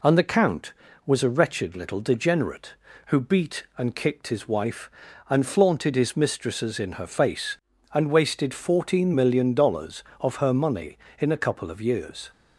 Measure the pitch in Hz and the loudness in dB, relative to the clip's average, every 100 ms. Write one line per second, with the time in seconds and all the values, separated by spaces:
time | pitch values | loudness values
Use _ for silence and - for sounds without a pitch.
0 | 143 165 170 226 180 78 - - - - | 6 4 4 2 2 0 -10 -20 -20 -14
1 | - 135 127 131 160 - 90 87 85 101 | 0 2 2 2 0 0 -8 -6 -6 -6
2 | 113 117 170 170 101 - - - - - | -2 0 2 0 -2 -6 -18 -20 -20 -20
3 | - 143 127 190 156 - - - 123 - | -2 -2 2 0 0 -8 -14 -6 -4 -2
4 | 156 - - 110 - 107 110 - - - | -4 -4 -6 -6 -2 -2 -2 -6 -18 -20
5 | - - - 135 131 - 190 165 156 127 | -20 -20 -2 0 2 4 4 4 0 0
6 | 120 - 147 - 120 - 113 107 98 87 | 0 0 -2 -2 -6 -4 -6 -6 -8 -8
7 | 87 - 135 76 - - _ _ _ 151 | -8 0 0 0 -10 -10 _ _ _ 0
8 | 151 160 151 - 139 - - 175 170 185 | 4 4 2 -2 -4 -4 0 0 2 0
9 | 185 135 127 123 127 123 143 82 73 - | 2 4 4 4 2 4 2 2 -8 -16
10 | - - 131 - 139 127 156 101 - - | -20 -6 -4 0 0 2 0 -2 -8 -16
11 | - - 147 156 131 98 85 98 110 113 | -20 -4 -2 0 -2 -4 -10 -4 -2 -2
12 | 78 - - _ _ | -4 -14 -18 _ _